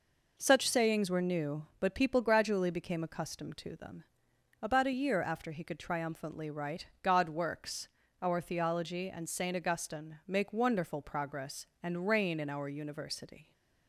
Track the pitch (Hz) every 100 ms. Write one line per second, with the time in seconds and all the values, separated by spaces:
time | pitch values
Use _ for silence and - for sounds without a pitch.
0 | _ _ _ _ - 262 - 254 220 214
1 | 185 180 180 175 147 151 151 _ 190 -
2 | 262 254 226 220 214 196 180 170 - 165
3 | 160 - 156 - 151 156 - 165 - 175
4 | - _ _ _ _ _ 214 262 262 254
5 | 277 190 156 160 - 156 165 165 - 170
6 | 165 160 156 - 156 147 147 147 - _
7 | 190 180 170 156 165 - - - - _
8 | _ _ 180 175 - 170 165 170 165 175
9 | 185 175 165 - 180 180 170 170 - 156
10 | 156 156 - 196 202 214 247 214 160 151
11 | - 147 139 143 135 - - _ 175 175
12 | 185 220 190 160 147 143 143 143 151 147
13 | 139 - - - 151 _ _ _